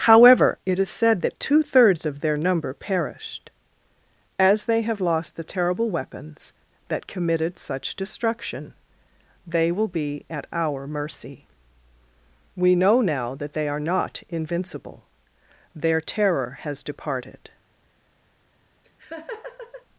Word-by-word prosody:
However, 240 +3 +9
it 185 0 0
is 195 - +1
said 225 -5 +2
that - - -2
two 300 +2 +4
thirds 235 - +5
of 145 -1 -6
their 155 -1 +1
number 160 -3 0
perished. 180 0 -5 0.9
As 195 +3 +5
they 230 0 +2
have 225 -1 -3
lost 165 -3 -1
the 165 - -7
terrible 180 +6 -1
weapons, 155 -1 -8 0.3
that - - -4
committed 170 -2 -2
such 135 -1 -5
destruction, 225 +4 -5 0.7
they 165 -1 +1
will 215 +5 0
be 150 -5 -5
at 150 -3 -7
our 150 -5 -2
mercy. 145 -3 -7 1.1
We 180 0 +4
know 195 +7 +5
now 135 - -1
that 145 +1 -8
they 155 -1 -2
are 145 0 -2
not 170 +5 -2
invincible. 170 +2 -6 0.7
Their 160 +1 +1
terror 160 - 0
has 145 -2 -6
departed. 135 -3 -7
170 Hz, 120 wpm, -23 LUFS, 150-195 Hz, 1.1 s, However